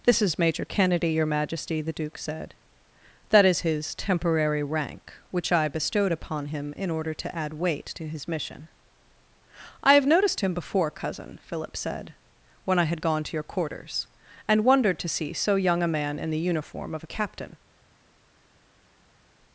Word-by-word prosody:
"This 245 -2 +5
is 185 -6 +1
Major 165 -2 +2
Kennedy, 180 -4 +2
Your 160 -1 +2
Majesty," 155 +1 -2
the 160 +1 -4
duke 155 0 -6
said. 155 +1 -7 0.7
"That 210 -2 +9
is 180 -5 +5
his 155 -2 -1
temporary 160 -5 +1
rank, 150 0 -4 0.2
which 180 -1 -2
I 160 -3 +4
bestowed 175 +6 0
upon 155 -3 -4
him 145 -1 -6
in 195 -2 -4
order 160 -1 -2
to 155 - -7
add 155 -2 -4
weight 160 -1 -2
to 160 - -8
his 155 -2 -8
mission." 160 -1 -5 1.2
"I 280 - +9
have 285 -1 +7
noticed 360 - +4
him 190 -3 0
before, 175 0 0
cousin," - - -8
Philip - - -7
said, - - -6 0.5
"when 185 -1 +3
I 175 - +5
had 165 +1 -2
gone 155 -1 0
to - - -7
your 155 -1 -2
quarters, 170 -2 -4 0.4
and 215 0 +4
wondered 255 -8 +5
to 170 - -3
see 155 0 -2
so 200 +4 +2
young 175 -3 +2
a 170 -1 +1
man 145 -1 -1
in 160 - -4
the 155 - -1
uniform 160 -2 -3
of 155 - -8
a 160 - -12
captain. 210 -2 -5
165 Hz, 170 wpm, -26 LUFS, 155-185 Hz, 1.2 s, That